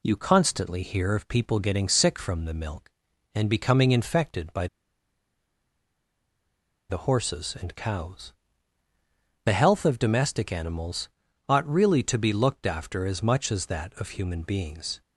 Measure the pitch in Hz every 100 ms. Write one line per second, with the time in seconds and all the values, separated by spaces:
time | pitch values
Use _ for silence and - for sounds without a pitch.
0 | - 104 - 190 175 - 90 90 87 98
1 | 90 104 - 120 - 110 98 98 95 -
2 | 175 - - 87 80 80 78 76 _ _
3 | _ _ _ 104 107 113 - 131 131 123
4 | - 170 156 - 80 - 90 _ _ _
5 | _ _ _ _ _ _ _ _ _ _
6 | _ _ _ _ _ _ _ _ _ 90
7 | - 127 - 80 87 - 90 - 113 98
8 | 82 95 - _ _ _ _ _ _ _
9 | _ _ _ _ - 98 156 208 165 120
10 | 113 113 143 - 104 85 82 82 82 -
11 | - _ _ _ - 139 147 156 208 156
12 | - 120 110 104 131 - 101 80 - 95
13 | 92 95 113 135 - 101 - 80 87 -
14 | - - 90 87 82 98 82 80 - -
15 | _